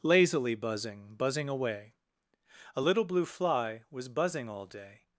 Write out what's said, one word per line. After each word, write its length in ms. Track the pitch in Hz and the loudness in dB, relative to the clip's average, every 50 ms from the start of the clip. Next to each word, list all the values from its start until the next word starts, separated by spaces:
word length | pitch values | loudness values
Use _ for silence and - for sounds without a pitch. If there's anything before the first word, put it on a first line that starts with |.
| - | 6
Lazily 520 | 160 170 185 180 170 175 147 123 120 117 | 6 8 8 8 6 4 0 0 0 -2
buzzing, 580 | 104 117 113 110 104 107 113 101 101 101 101 110 | -2 -2 -4 -2 -4 -4 -8 -10 -12 -16 -18 -4
buzzing 320 | 107 127 135 135 151 147 | -2 -2 0 0 -2 -4
away, 460 | 139 135 131 131 117 107 101 107 110 _ _ _ _ _ _ _ _ _ _ _ _ - - - - - | -4 -2 -2 -2 -2 -2 -4 -8 -16 _ _ _ _ _ _ _ _ _ _ _ _ -20 -20 -20 -8 -4
A 60 | 135 | 0
little 240 | 139 165 190 226 220 | 2 2 2 2 0
Blue 220 | 170 180 180 170 | 0 0 0 0
Fly 560 | - - - 180 175 156 123 117 110 110 117 - _ | -2 -4 -2 0 2 2 2 0 -2 -6 -10 -14 _
was 160 | 143 127 127 | -12 -10 -10
buzzing 400 | 127 117 143 165 180 160 151 123 | -4 -2 0 0 0 -2 -4 -6
all 180 | 113 104 98 98 | -6 -8 -10 -10
day. 360 | 95 - 104 98 98 104 - _ _ _ | -10 -12 -16 -16 -16 -20 -20 _ _ _